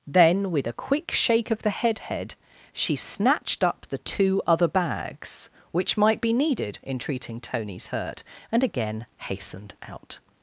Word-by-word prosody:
Then 180 +5 +6
with 150 -6 0
a 115 - -3
quick 290 - -2
shake 230 -1 +4
of 220 - 0
the 215 - +2
head 225 +2 0
head - - -6 0.4
she - - +1
snatched - - +2
up - - +1
the - - -6
two 195 -1 +2
other 170 0 +5
bags 175 - -3 0.2
which 180 +2 +1
might 215 +1 +4
be 230 0 +2
needed 260 - 0
in 135 -1 -5
treating 125 -2 -4
Tony's 105 -5 -5
hurt - - -4 0.3
and 230 +2 +4
again 110 - -2
hastened 95 +1 -8
out. - - -5
175 Hz, 160 wpm, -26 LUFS, -, 0.4 s, Then